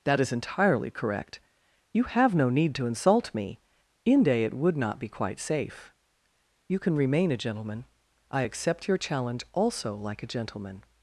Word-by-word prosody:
"That 140 -1 +3
is 130 -1 +2
entirely 130 +11 +2
correct. - - -5 0.5
You 230 +2 +4
have 255 +1 +4
no 140 -7 +4
need 150 +4 +2
to 125 - -2
insult 185 - +3
me; - - -6 0.5
inde 260 +1 +7
it 115 -3 +2
would 165 +4 +1
not 110 -6 -2
be 115 - -7
quite - - -5
safe... - - -5 0.7
you 190 +1 -1
can 190 -4 +1
remain 145 +5 +3
a 130 - 0
gentleman... 110 0 -7 0.5
I 135 0 0
accept 170 +7 -2
your 190 -2 +3
challenge 125 -8 -3
also 185 - 0
like 105 +1 -9
a - - -8
gentleman." 105 -5 -8
135 Hz, 170 wpm, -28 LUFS, 115-185 Hz, 0.7 s, inde